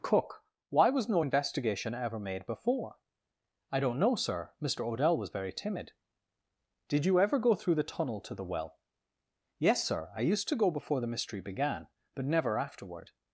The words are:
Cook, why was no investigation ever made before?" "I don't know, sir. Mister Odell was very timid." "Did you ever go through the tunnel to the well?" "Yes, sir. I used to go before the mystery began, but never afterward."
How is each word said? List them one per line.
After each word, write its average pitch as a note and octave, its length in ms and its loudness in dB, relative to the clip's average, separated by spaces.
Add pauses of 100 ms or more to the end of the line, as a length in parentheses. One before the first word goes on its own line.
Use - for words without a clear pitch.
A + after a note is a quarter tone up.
Cook, - 420 0 (260)
why D#3 200 6
was C4+ 180 0
no G3 140 4
investigation A#2+ 720 0
ever A#2 260 -4
made F#2+ 260 -4
before?" G3+ 500 -2 (760)
"I C3+ 120 0
don't B2 180 0
know, A3+ 160 4
sir. F2 420 -4
Mister C3 240 -4
Odell B2+ 360 2
was G2+ 120 -4
very F#2+ 220 -4
timid." E3+ 400 -6 (960)
"Did D3 160 2
you F3+ 160 4
ever G#3+ 180 4
go A#3 160 4
through F3 220 2
the D3+ 160 0
tunnel B2 300 -4
to - 120 -10
the G2 140 -6
well?" D#2+ 300 -4 (800)
"Yes, G#3+ 260 2
sir. E2 320 -4
I G#2+ 60 -4
used F3+ 260 0
to C#4 80 0
go G#3 160 2
before C#3+ 300 -2
the A#2 120 -2
mystery G2+ 280 -6
began, G2+ 460 -4 (280)
but C#3 80 -4
never C3+ 340 2
afterward." F#2 540 -8 (220)